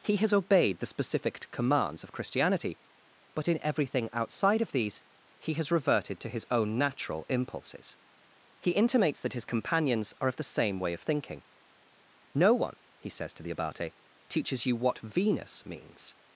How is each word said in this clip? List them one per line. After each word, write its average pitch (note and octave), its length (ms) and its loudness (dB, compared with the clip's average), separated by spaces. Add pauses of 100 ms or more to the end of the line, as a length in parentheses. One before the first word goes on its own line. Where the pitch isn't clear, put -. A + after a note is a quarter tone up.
He G#3 140 2
has G3+ 160 2
obeyed F3 460 4
the - 120 -4
specific - 600 -2
commands A#2+ 520 2
of - 80 -14
Christianity, C3+ 680 -2 (560)
but D#3 120 0
in E3 140 2
everything C3+ 500 0
outside G3 500 2
of A3 100 -2
these A2 300 0 (380)
he - 140 -2
has C#3+ 180 -2
reverted B2+ 480 2
to A#2 100 -8
his A2 220 -4
own A2 260 2
natural C3 520 -2
impulses. - 680 -4 (640)
He F3 100 2
intimates G#3+ 500 4
that A#2 120 -2
his B2 120 -4
companions B2 760 0
are C3 60 2
of B2+ 80 0
the - 80 -6
same G#2 360 0
way F2 140 0
of E2+ 80 -6
thinking. D3 400 -4 (920)
No F3+ 200 6
one, C#3 220 -2 (240)
he G#2+ 100 -10
says - 260 -6
to - 80 -10
the E2+ 80 -4
Abate, D#2+ 420 -4 (340)
"teaches - 380 -2
you B2 100 2
what A#2+ 240 0
Venus C3+ 680 -2
means." - 500 -10 (200)